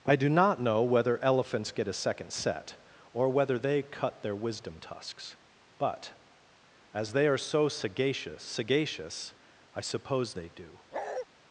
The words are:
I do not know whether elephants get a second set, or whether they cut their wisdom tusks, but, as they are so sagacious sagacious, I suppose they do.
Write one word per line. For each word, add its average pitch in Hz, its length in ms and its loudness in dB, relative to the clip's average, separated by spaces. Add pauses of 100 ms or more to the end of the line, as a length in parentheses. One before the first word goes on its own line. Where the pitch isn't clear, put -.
I 139 100 8
do 139 140 2
not 175 300 6
know 113 240 4
whether 120 360 4
elephants 127 520 2
get 110 160 -2
a 95 60 -4
second - 400 -4
set, - 440 -4 (360)
or 127 160 2
whether 131 300 2
they 139 240 0
cut - 400 -4
their 104 120 -2
wisdom 104 440 -6
tusks, - 560 -14 (420)
but, - 360 -4 (800)
as 104 180 -4
they 143 160 4
are 135 100 4
so 151 300 2
sagacious 127 720 -2
sagacious, 123 920 -2 (400)
I 98 60 -6
suppose 123 560 -4
they 85 200 -10
do. 82 260 -18 (720)